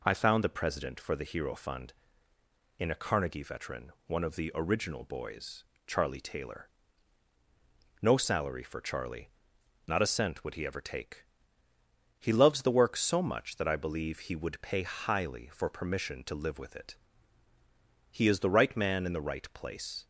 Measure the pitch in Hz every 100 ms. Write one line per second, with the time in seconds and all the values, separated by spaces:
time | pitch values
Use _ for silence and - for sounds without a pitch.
0 | 101 95 113 110 90 - 82 71 65 64
1 | - 73 76 85 69 - - 65 64 -
2 | _ _ _ _ _ _ _ _ 85 78
3 | - 110 87 73 71 64 - 62 58 -
4 | - 82 82 76 80 78 82 110 90 67
5 | 62 65 58 52 - - _ _ - -
6 | 76 67 - 76 62 - - _ _ _
7 | _ _ _ _ _ _ _ _ _ _
8 | 110 131 - 90 71 64 - 65 - 67
9 | 62 60 - _ _ _ _ _ - 85
10 | 101 - 101 78 78 80 71 71 - 65
11 | - - _ _ _ _ _ _ _ _
12 | _ _ - 110 143 143 131 123 120 -
13 | - 170 165 60 - - 80 78 78 78
14 | 80 80 - 82 80 - - 98 87 -
15 | - 101 82 60 64 - 87 - 90 95
16 | - 65 65 80 80 73 65 - - -
17 | _ _ _ _ _ _ _ _ _ _
18 | _ - 110 98 98 104 139 113 98 95
19 | 90 85 71 69 - - 62 - - -